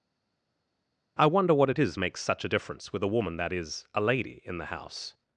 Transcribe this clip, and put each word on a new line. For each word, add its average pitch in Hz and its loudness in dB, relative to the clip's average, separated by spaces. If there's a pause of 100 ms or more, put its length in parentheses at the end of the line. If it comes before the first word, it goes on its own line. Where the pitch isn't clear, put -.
(1200)
"I 151 8
wonder 170 6
what 139 6
it 127 -2
is 104 2
makes 90 -2
such - -2
a 98 -6
difference - -4
with 98 -4
a 101 0
woman 92 0
that 85 -2
is, 82 -6
a 107 0
lady 120 -2
in 90 -8
the 80 -8
house?" - -12 (240)